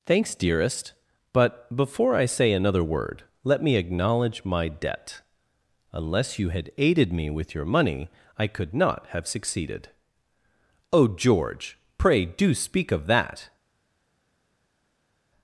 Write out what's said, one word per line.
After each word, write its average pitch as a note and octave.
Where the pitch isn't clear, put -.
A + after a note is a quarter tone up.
"Thanks, G3
dearest. E2+
But A#2+
before A3
I C#3+
say A#2+
another F#2+
word, D2+
let C3+
me C#3+
acknowledge G#2
my E2+
debt. -
Unless E2
you F#2
had D#2+
aided D3
me D#2+
with D#2
your D2
money, F2
I G#2+
could F2+
not C#3+
have E2+
succeeded." -
"Oh, D3+
George! F2
pray C3
do D3
speak -
of D#2
that!" -